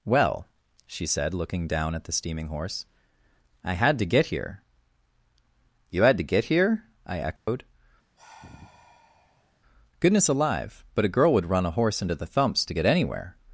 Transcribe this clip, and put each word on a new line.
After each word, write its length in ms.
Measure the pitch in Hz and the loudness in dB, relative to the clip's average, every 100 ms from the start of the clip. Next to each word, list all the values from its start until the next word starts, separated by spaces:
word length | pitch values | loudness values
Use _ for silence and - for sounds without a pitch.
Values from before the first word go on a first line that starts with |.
"Well," 440 | - 131 92 - - _ _ _ _ | 2 2 2 -2 -12 _ _ _ _
she 180 | - | -8
said, 300 | 80 - 73 | -4 -2 -2
looking 320 | 90 82 90 82 | -4 -4 -4 -2
down 260 | 78 80 | -2 -2
at 120 | 80 | -6
the 60 | - | -6
steaming 360 | - 85 80 78 | -8 -6 -8 -8
horse, 400 | 76 90 - - _ _ _ _ _ _ _ | -8 -8 -10 -14 _ _ _ _ _ _ _
"I 100 | - | -6
had 260 | 90 120 143 | 0 2 2
to 60 | |
get 220 | 92 120 | 2 2
here." 380 | 160 71 - 101 _ _ _ _ _ _ _ _ _ _ _ _ _ | 2 -4 -8 -12 _ _ _ _ _ _ _ _ _ _ _ _ _
"You 120 | 85 | 4
had 140 | 117 120 | 4 4
to 40 | |
get 220 | 78 95 | 0 0
here?" 400 | - 160 190 220 _ _ | 2 2 2 0 _ _
I 140 | - 87 | -10 -6
echoed. 460 | 76 - - 127 - _ _ _ _ _ - - - - - _ _ _ _ _ _ _ _ _ _ _ _ _ | -6 -6 -6 -6 -10 _ _ _ _ _ -20 -20 -20 -20 -20 _ _ _ _ _ _ _ _ _ _ _ _ _
"Goodness 280 | 170 208 - | 2 4 2
alive! 560 | 139 151 87 53 - - | 0 0 -2 -6 -14 -6
but 100 | - | -2
a 100 | 104 | 0
girl 200 | 104 160 | 4 4
would 160 | 117 85 | 4 2
run 160 | 92 90 | 0 0
a 100 | 85 | 0
horse 240 | 113 - | -2 -2
into 140 | 90 | -4
the 100 | 85 | -4
thumps 400 | - - 131 - | -4 0 0 -2
to 80 | - | 2
get 140 | 82 90 | 4 6
anywhere." 500 | 170 - 50 87 - - | 4 2 -4 -10 -18 -20